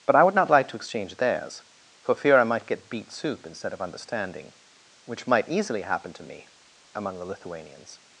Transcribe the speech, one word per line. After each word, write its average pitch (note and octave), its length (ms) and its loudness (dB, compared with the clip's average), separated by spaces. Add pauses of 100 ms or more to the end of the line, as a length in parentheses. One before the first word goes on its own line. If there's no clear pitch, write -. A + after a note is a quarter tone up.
"But C3 100 6
I D3 80 10
would F#3+ 120 4
not F#3 140 4
like C#3 200 6
to - 60 -12
exchange G2+ 400 -8
theirs, G2+ 480 -2 (380)
for B2 140 0
fear C#3+ 220 6
I B2 60 6
might A2+ 240 -2
get - 220 -6
beet A2 220 -10
soup - 340 -8
instead E2 280 -10
of F#2+ 80 -12
understanding; F#2 720 -10 (520)
which A#2+ 220 -10
might A#2+ 200 4
easily D3+ 340 -2
happen F2 320 -6
to E2+ 100 -18
me, - 240 -18 (460)
among G2 260 -8
the F2 60 -10
Lithuanians." E2 760 -14 (200)